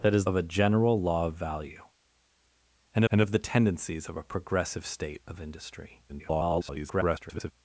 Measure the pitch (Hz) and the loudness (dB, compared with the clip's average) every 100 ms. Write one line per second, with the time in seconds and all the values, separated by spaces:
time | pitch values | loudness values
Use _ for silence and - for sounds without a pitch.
0 | 107 101 98 92 82 87 101 107 117 110 | 4 4 2 0 0 2 4 6 4 4
1 | 87 85 82 82 82 76 73 - - _ | 2 2 0 -2 -6 -6 -8 -14 -20 _
2 | _ _ _ _ _ _ _ _ _ 113 | _ _ _ _ _ _ _ _ _ 2
3 | 113 104 104 107 - 120 110 85 - 80 | 4 4 4 2 2 2 4 0 -6 -8
4 | - 82 - 95 - 95 87 - - - | -8 -12 -8 -8 -2 -2 0 -6 -10 -8
5 | 76 73 - 85 78 - - - - - | -8 -10 -14 -12 -12 -12 -14 -16 -18 -20
6 | _ 71 - 78 85 82 - 73 76 95 | _ -14 -2 0 2 0 -2 -8 -2 2
7 | 90 80 - - 82 _ | 2 0 -4 -8 -10 _